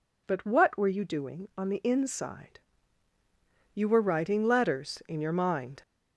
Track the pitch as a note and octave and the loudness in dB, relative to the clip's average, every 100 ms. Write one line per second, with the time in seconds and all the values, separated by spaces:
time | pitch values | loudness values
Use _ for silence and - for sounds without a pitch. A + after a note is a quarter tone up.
0 | _ _ - F#3+ G#3 B3+ F4+ - G3+ F#3+ | _ _ -6 -6 0 4 4 4 0 0
1 | G3 D#3 C3+ D3 G3 - F#3+ G3+ A#3+ B3+ | -2 -4 -6 -10 -12 -6 -4 -2 0 0
2 | C4+ - - F#2+ - - _ _ _ _ | 0 -4 -8 -10 -18 -20 _ _ _ _
3 | _ _ _ _ _ _ _ - G#3 A3+ | _ _ _ _ _ _ _ -4 4 4
4 | G3+ D#3+ E3 G#3 A3 B3 A#3 C3+ D3 - | 4 0 2 2 4 4 2 0 -4 -14
5 | - D#3 D#3 F3 F3+ D#3 B2 C#3 _ _ | -8 -4 -2 0 0 -2 -6 -16 _ _
6 | _ | _